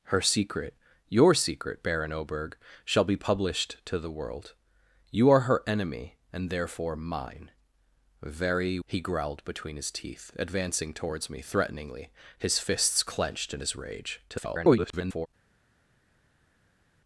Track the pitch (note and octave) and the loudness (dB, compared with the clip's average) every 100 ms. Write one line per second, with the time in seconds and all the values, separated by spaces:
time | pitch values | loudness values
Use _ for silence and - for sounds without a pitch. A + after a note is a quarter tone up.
0 | - G2 - A2 G2 E2+ C#2+ _ _ _ | 2 2 4 2 0 -4 -6 _ _ _
1 | _ G#2 E3+ D#3 - C#2 - - - E2 | _ 8 8 8 2 -2 -6 -4 -2 -2
2 | D#2 D#2 D#2 D#2 D#2 - - - - A2 | -2 -4 -4 -6 -6 -12 -20 -16 0 2
3 | F#2+ G2 - G2 F#2 - - - - F2 | 4 2 2 0 0 -2 -4 -8 -6 -6
4 | E2 D2+ B1+ B1+ - _ _ _ _ _ | -4 -6 -8 -8 -12 _ _ _ _ _
5 | _ G2 C3 C3+ B2 B2 - G#2+ F2+ A#1+ | _ 4 8 8 6 2 2 0 -2 -6
6 | B1 _ _ F2 F#2 F2+ E2+ - E2 D#2 | -10 _ _ -6 -2 -2 -2 -4 -4 -4
7 | E2 D#2+ B1 - - _ _ _ _ _ | -6 -6 -6 -12 -20 _ _ _ _ _
8 | _ _ D2 D2+ F2+ F2+ F#2 F#2 - G2 | _ _ -12 -2 0 2 0 -2 -4 -4
9 | F2 E2 D2 D2 - - E2+ D2 - - | -2 -2 -2 -6 -10 -10 -8 -8 -8 -8
10 | C#2+ - - - F2+ F#2+ F2+ - D#2 - | -12 -12 -14 -6 -4 -2 -2 -2 -4 -4
11 | E2+ D#2 - C2+ - G2+ F2 D2+ D2 B1+ | -6 -4 -8 -10 -2 0 0 -4 -10 -12
12 | - - - - F#2+ - - D#3+ - - | -14 -20 -20 -6 0 0 0 2 2 2
13 | - - E2 - - - C#2 - A#1+ - | 0 0 0 -2 -6 -4 -6 -6 -8 -8
14 | - - _ - - - E2+ A2+ - - | -10 -12 _ -6 -4 4 6 6 4 -4
15 | F#2 E2+ E2 _ _ _ _ _ _ _ | -4 -4 -8 _ _ _ _ _ _ _
16 | _ _ _ _ _ _ _ _ _ _ | _ _ _ _ _ _ _ _ _ _